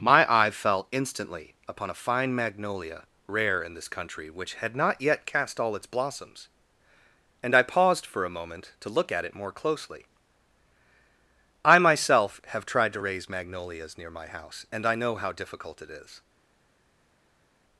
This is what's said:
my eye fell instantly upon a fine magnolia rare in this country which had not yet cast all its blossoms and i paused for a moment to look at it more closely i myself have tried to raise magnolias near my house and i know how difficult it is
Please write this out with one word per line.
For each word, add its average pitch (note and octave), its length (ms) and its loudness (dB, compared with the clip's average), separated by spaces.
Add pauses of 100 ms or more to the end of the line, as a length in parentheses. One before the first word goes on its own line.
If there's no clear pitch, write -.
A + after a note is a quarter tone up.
my C#3 240 8
eye A2 220 6
fell G2 420 0
instantly G#2+ 600 -6 (140)
upon G2+ 240 -8
a - 100 -12
fine B2+ 320 0
magnolia G2+ 720 -6 (220)
rare G2+ 340 0
in E2+ 140 -10
this E2 120 -14
country E2 440 -10
which F2 240 -10
had A2+ 200 -6
not D#3+ 240 0
yet C#3 280 0
cast C#3 320 -2
all A2+ 160 0
its F#2+ 100 -8
blossoms - 640 -6 (960)
and B2 100 2
i B2+ 80 10
paused F3+ 460 4
for G2 180 -2
a F2 120 -6
moment E2+ 420 -12
to - 100 -10
look D3 220 0
at F2 140 -2
it E2+ 100 -10
more G2 160 -6
closely - 540 -6 (1600)
i D#3+ 140 10
myself D3 720 4
have G#2+ 180 -6
tried A2+ 280 2
to G#2 80 -6
raise F#2+ 280 -4
magnolias F2+ 720 -10
near E2+ 120 -12
my E2 160 -12
house D#2+ 460 -14
and A2 140 -4
i A2+ 80 4
know A#2 220 -2
how F#2+ 180 -4
difficult - 480 -12
it D#2 80 -16
is D2 320 -18 (1600)